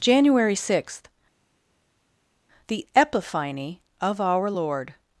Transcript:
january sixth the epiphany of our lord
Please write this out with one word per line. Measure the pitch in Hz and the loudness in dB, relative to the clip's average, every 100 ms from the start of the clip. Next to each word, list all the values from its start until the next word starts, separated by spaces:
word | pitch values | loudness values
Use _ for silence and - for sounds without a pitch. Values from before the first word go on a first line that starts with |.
january | 240 262 285 262 220 | 4 4 6 4 2
sixth | 202 - 180 - - - _ _ _ _ _ _ _ _ _ _ _ _ _ _ _ - | -2 0 -2 -2 -18 -20 _ _ _ _ _ _ _ _ _ _ _ _ _ _ _ -8
the | 214 - | -8 0
epiphany | 254 277 - - 160 143 139 139 175 _ _ | 2 2 -2 -4 -4 -4 -6 -10 -14 _ _
of | 185 208 | -6 -2
our | 185 180 202 | 0 0 -2
lord | 190 156 139 131 - _ _ | -4 -4 -4 -8 -16 _ _